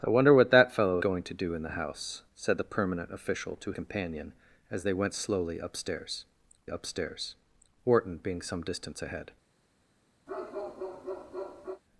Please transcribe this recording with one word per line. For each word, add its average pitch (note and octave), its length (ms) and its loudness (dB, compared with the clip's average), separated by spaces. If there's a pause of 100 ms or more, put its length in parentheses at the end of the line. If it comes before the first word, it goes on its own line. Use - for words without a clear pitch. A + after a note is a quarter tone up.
"I - 60 0
wonder C3+ 240 8
what B2+ 180 8
that B2+ 220 10
fellow F#2 260 2
going F2+ 260 2
to - 100 -10
do F2 200 -2
in D#2+ 80 -4
the D#2+ 80 -6
House," - 520 -8 (140)
said F#2+ 220 0
the G2 60 -4
permanent F#2 480 -4
official F#2 440 -6
to - 160 -8
companion E2 640 -8 (360)
as F#2+ 140 -6
they G2 100 0
went G2+ 200 0
slowly F2 460 -4
upstairs - 680 -8 (440)
upstairs, - 680 -8 (500)
Wharton G#2 320 4
being F2 240 -6
some E2+ 220 -6
distance - 380 -8
ahead. D#2+ 300 -10 (2750)